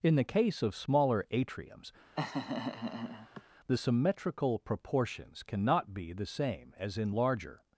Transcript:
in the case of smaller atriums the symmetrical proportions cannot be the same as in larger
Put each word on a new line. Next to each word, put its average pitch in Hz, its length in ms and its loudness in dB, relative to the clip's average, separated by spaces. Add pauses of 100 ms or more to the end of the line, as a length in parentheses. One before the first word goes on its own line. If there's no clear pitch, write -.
in 165 120 8
the 135 80 6
case 208 400 2
of 107 120 2
smaller 135 540 4
atriums - 600 -4 (1800)
the 123 100 2
symmetrical 131 840 0
proportions - 840 -2
cannot 107 500 0
be 87 200 -8
the 101 120 -4
same 107 520 -4
as 98 200 -4
in 107 140 0
larger 113 540 -2 (160)